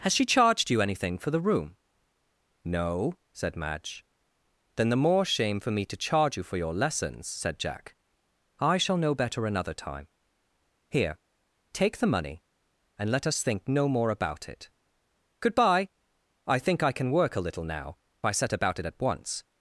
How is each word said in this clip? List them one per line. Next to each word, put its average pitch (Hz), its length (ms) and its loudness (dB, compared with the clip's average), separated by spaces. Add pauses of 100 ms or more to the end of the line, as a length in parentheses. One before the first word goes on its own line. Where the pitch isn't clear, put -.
Has 190 140 0
she 269 100 2
charged 226 460 4
you 113 100 4
anything 95 380 -2
for - 100 -4
the 160 120 0
room?' 123 340 0 (880)
No,' 87 480 -2 (200)
said 87 220 -6
Madge. 78 480 -6 (720)
Then 113 140 2
the 123 140 2
more 180 220 4
shame 104 340 -2
for 113 100 -6
me 104 160 -2
to - 220 -8
charge 156 300 2
you 92 60 -6
for - 140 -6
your 82 160 -2
lessons," 87 540 -4
said - 320 -6
Jack. - 360 -8 (640)
I 165 180 2
shall 175 260 0
know 151 100 4
better 120 320 0
another 95 280 0
time. 73 340 -10 (840)
Here: 90 280 0 (560)
take - 240 0
the 202 160 2
money, 82 280 -4 (560)
and 104 140 -2
let 135 160 0
us - 160 -2
think 107 240 -2
no 143 200 2
more 120 220 2
about 85 400 -2
it. - 200 -18 (720)
Goodbye! 196 500 4 (580)
I 127 100 4
think 180 240 2
I 143 100 4
can 127 200 -2
work 170 240 2
a 92 100 0
little 85 200 -4
now, 73 320 -6 (280)
I 107 80 2
set - 200 -2
about 95 260 0
it 107 60 -6
at 85 140 -8
once." - 480 -4 (140)